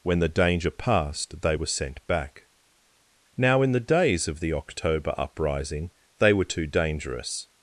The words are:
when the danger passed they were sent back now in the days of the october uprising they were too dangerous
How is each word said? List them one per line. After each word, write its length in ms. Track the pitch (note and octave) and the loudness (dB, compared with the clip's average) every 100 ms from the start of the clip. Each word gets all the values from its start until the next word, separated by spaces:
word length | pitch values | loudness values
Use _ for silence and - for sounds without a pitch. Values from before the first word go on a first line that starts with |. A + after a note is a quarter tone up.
when 160 | F2+ F2 | 2 2
the 100 | E2 | 2
danger 420 | F#2+ F2 F2 D#2+ | 4 4 4 0
passed 680 | - - G2+ D2+ D2+ - D#2 | -2 0 2 0 -6 -10 -4
they 140 | E2 | -2
were 120 | D#2 | 0
sent 400 | D#2 - C#2 C#2 - | -2 -4 -6 -8 -4
back 380 | F2 C#2 - _ _ _ _ _ _ _ _ _ | -2 -2 -14 _ _ _ _ _ _ _ _ _
now 260 | - B2+ C3 | 0 2 4
in 120 | C3+ | 4
the 60 | B2 | 0
days 480 | A#2+ D#3+ E3+ F2 - | 2 2 4 0 -2
of 120 | D#2 | -4
the 140 | E2 | -2
october 600 | D2+ - - E2 D#2+ D2+ - | -4 -6 -6 -2 -2 -2 -4
uprising 760 | C2+ - D2+ C#2+ - D2 F2 _ _ _ | -6 -2 -2 -2 -6 -8 -8 _ _ _
they 140 | G#2+ | 4
were 120 | G2+ | 4
too 220 | F2+ - D#2 | 2 -2 -2
dangerous 840 | F2 D#2+ D#2 C#2 B1 - - - _ | 0 0 -2 -6 -8 -8 -12 -12 _